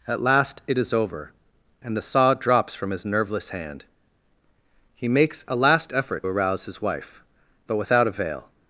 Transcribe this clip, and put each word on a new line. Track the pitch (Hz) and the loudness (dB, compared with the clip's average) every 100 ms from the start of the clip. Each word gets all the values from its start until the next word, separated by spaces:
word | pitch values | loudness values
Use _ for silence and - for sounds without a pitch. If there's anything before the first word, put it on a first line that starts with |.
| - | -6
At | 117 | -2
last | 123 135 135 - - | 2 2 2 -6 -2
it | 127 | 0
is | 117 | 2
over, | 117 107 82 76 _ _ _ _ _ | 0 0 -6 -14 _ _ _ _ _
and | 123 | -6
the | 107 | -6
saw | - 135 131 | 0 4 4
drops | 131 123 123 - | 2 2 2 0
from | - 98 | -8 -6
his | 92 | -4
nerveless | 101 107 101 104 - | -2 -2 -2 -4 -6
hand. | 92 78 71 - _ _ _ _ _ _ _ _ _ _ | -10 -10 -12 -18 _ _ _ _ _ _ _ _ _ _
He | _ 120 | _ 0
makes | 131 156 - - | 2 2 0 -6
a | |
last | 123 135 160 - | 2 4 4 2
effort | 131 - 85 | -4 -4 -4
arouse | 92 95 95 95 | -2 0 0 0
his | - 92 | -6 -6
wife, | 104 76 - - _ _ _ _ - | -4 -4 -8 -20 _ _ _ _ -4
but | 110 | -4
without | 95 123 117 | 2 4 2
avail. | 98 87 69 - _ | 0 -4 -4 -10 _